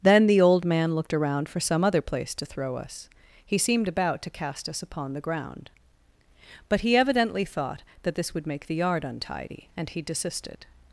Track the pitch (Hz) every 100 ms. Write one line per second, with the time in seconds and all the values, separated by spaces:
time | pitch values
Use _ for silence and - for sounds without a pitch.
0 | 190 208 214 202 180 180 175 165 165 160
1 | 156 156 147 143 151 175 - 165 196 180
2 | - 151 - - 147 - 135 123 - -
3 | - _ _ - _ 202 - 233 202 170
4 | 175 139 - - 147 139 - 156 - -
5 | 139 139 151 160 73 - - _ _ _
6 | _ _ _ _ - - _ 202 233 240
7 | 262 247 233 - 202 - 135 143 - -
8 | 180 165 165 165 151 139 - 160 175 170
9 | 143 120 - 69 65 - - - 160 170
10 | 160 160 175 - - - - - -